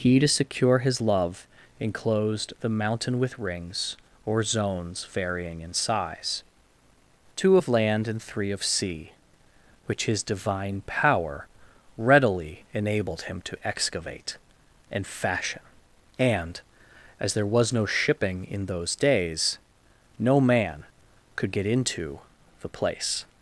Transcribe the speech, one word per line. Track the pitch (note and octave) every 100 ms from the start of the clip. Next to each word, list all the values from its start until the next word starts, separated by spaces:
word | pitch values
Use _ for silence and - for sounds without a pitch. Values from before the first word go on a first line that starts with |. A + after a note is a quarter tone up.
He | B2+ C3
to | D3
secure | - D3 - B2+ B2+
his | C3 A#2+
love | A2 G2 F2 F#2+ - - - _
enclosed | A2+ - A2+ G#2+ G#2+ G#2+ - -
the | A#2
mountain | A2 G#2+ A2+ - B2
with | B2+ -
rings | G2 F2 F2 F#2+ - - _ _
or | - A2
zones | G#2+ A2 G2+ F#2 E2+ F2 -
varying | G#2 F2+ F2 E2+ E2
in | E2
size, | E2+ - G#2+ E2+ - - - - _ _ _ _ _ _ _ _
two | - F#3+ F#3+
of | D3+
land | A#2+ A2 G#2+ A2
and | A2
three | - - G2
of | G2
sea, | - - G2 D#2+ D2+ - _ _ _ _ - _ -
which | G#2+ -
his | G#2+
divine | - G2 G#2 F#2+ G2+ G2+ -
power | - D3 A2 D#2+ C#2+ - - - - - -
readily | A2+ C#3+ A#2+ F#2 D#2 F2+ - G#2+
enabled | G#2 G#2 F#2+ -
him | - F#2 -
to | - -
excavate | - - F2+ D#2 - - - _ _ _ _ _
and | G2+ G2+
fashion, | - - F3+ - - - - _ _ _ -
and, | B2+ G2+ E2+ F2 _ _ - - - -
as | G2+
there | A2 G2+
was | A#2 A#2
no | A#2+ G2+
shipping | - - D3 G2+ F#2 F2+
in | G2+ F#2+
those | F2+ E2+ -
days, | C#3+ A#2+ F2 D#2+ - - _ _ _ _ _ -
no | A2+ C#3
man | B2+ A#2+ F#2 D2 - _ _ _ _ -
could | G2
get | G2+ G2
into | B2 A#2+ - D#2 C#2 - _ _ _
the | -
place. | - F#2 - - - - _